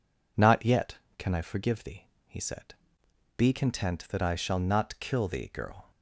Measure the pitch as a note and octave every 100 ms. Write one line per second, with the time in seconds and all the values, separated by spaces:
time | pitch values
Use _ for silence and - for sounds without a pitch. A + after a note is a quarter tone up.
0 | _ _ _ - G#2+ A2+ A2+ A#2+ - -
1 | _ - - F2 - G#2 A#2+ A2+ - -
2 | _ _ _ - - - - - _ _
3 | _ _ _ - B2 C3 C3 - F#2+ E2+
4 | - F#2+ F2+ E2+ - F#2 F2+ G#2 G#2+ -
5 | - C3 F#2+ B1+ G#1 - G1+ - - _